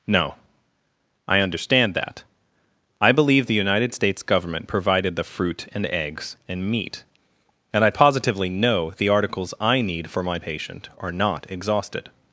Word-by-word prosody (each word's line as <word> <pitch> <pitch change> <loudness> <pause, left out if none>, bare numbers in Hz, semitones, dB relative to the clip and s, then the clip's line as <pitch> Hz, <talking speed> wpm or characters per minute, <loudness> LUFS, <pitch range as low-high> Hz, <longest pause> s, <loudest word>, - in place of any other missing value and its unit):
"No. - - +2 0.9
I 95 - +5
understand 100 +5 +3
that. - - -5 0.8
I - - +8
believe 135 -4 +4
the 115 - 0
United 105 +4 +2
States 100 -1 -1
Government 85 -3 -1
provided 95 -3 0
the 85 - -2
fruit 90 -1 -5
and - - -3
eggs 75 -1 -5
and 90 +2 -5
meat. 110 - -4 0.7
And 105 - +3
I 110 - +7
positively 125 -7 +3
know 95 -4 +1
the 100 - +1
articles 100 -3 0
I 115 +5 +3
need 85 -7 -5
for 90 - -4
my 90 -1 -3
patient 80 -2 -9
are 90 - -7
not 100 -2 -2
exhausted. 100 +2 -4
100 Hz, 150 wpm, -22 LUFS, 90-110 Hz, 0.9 s, I